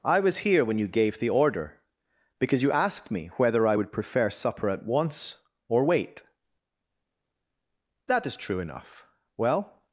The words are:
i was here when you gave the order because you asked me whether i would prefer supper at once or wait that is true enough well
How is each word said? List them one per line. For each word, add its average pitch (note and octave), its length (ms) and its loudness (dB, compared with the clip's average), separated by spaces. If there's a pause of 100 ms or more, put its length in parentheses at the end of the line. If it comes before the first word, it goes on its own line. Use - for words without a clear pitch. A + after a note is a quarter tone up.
i E3+ 160 2
was F#3+ 200 0
here F3 260 2
when A2 120 -2
you G#2+ 100 0
gave G#2+ 320 0
the A#2 100 -2
order G#2+ 500 0 (600)
because C3 240 2
you C#3 80 2
asked F3 400 -2
me E2+ 160 -6 (100)
whether A2+ 300 4
i G#2+ 80 4
would G#2 180 0
prefer A2+ 380 -2
supper - 400 -2
at F#2+ 160 -4
once D3 520 -2 (300)
or A#2+ 160 2
wait D3 400 0 (1800)
that B3 180 0
is B2 120 -4
true F#2 220 -6
enough D#2 460 -12 (320)
well C#3+ 460 -2 (100)